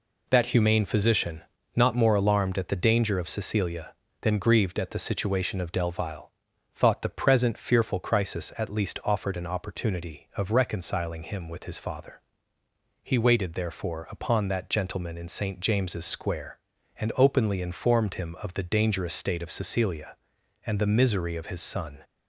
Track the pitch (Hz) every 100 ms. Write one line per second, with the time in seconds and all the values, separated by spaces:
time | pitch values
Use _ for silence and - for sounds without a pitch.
0 | _ _ _ 123 117 120 107 110 101 107
1 | 104 110 - 80 - _ _ - 123 123
2 | 113 104 101 104 95 95 90 92 113 117
3 | 107 95 85 - - 110 87 85 80 _
4 | _ _ 117 104 117 113 95 - 95 101
5 | - 107 101 95 90 95 85 92 87 87
6 | 82 76 - _ _ _ _ - 117 107
7 | 104 - - 131 120 110 - 120 113 92
8 | - 107 101 90 - - 110 107 98 -
9 | - 104 101 90 87 90 - - 113 90
10 | 85 78 _ - 95 117 127 98 - 87
11 | 85 82 80 101 82 82 - 85 - 76
12 | - - _ _ _ _ _ _ _ _
13 | - 127 120 120 90 85 87 - 92 82
14 | - - - 113 98 95 - - 92 95
15 | 87 85 85 - 98 95 95 101 92 101
16 | - - 104 82 76 - _ _ _ -
17 | 110 - 135 - 107 98 87 - 123 117
18 | 107 - 85 85 90 - 87 107 110 98
19 | 87 - - 87 82 - 92 117 107 80
20 | 73 - _ _ _ _ - 104 104 110
21 | 127 101 85 82 - 90 - 98 78 71
22 | - _